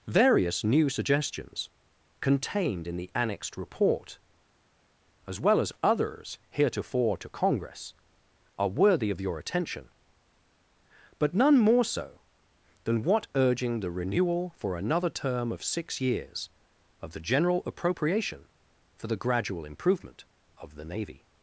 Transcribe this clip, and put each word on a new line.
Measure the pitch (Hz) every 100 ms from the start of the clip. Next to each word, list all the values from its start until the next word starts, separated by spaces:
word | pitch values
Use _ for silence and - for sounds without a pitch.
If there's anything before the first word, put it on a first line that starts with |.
| -
Various | 139 262 180 87 -
new | 107 139 147
suggestions, | - 107 143 151 - - - - _ _ _ _ _
contained | 135 139 - 202 170 90 82
in |
the | 87 92
annexed | 120 117 101 - -
report, | 87 - 196 - - - _ _ _ _ _ _ _ _ _ _ -
as | 92
well | 165 202
as | 101 -
others | 180 220 95 - - - _
heretofore | - 139 - - 127 117 92
to | 87
Congress, | - 190 120 73 - - _ _ _ _ _ _ -
are | 98
worthy | 107 202 160 107
of | 92
your | 95 80
attention, | - 175 175 - 60 _ _ _ _ _ _ _ _ _ _ _ - _
but | 147
none | 175 277 277
more | 214 240
so | 233 - 69 - _ _ _ _ _ _
than | - 113
what | 127 214 -
urging | 139 131 120 123 117
the | 95
renewal | 87 90 123 180 175 180
for | - 101 87
another | 104 165 170
term | - 135 123 120
of | 92
six | - - 165 -
years | 127 98 67 - - _ _ _ _ _
of | 87
the | 82
general | 82 131 175 180 -
appropriation | - 175 180 151 202 - - - _ _ _ _ _
for | 107
the | 107
gradual | 123 120 110 90 76
improvement | 76 175 190 67 - - _ _ _
of | 80 76
the | 78
Navy. | 98 87 67 _ _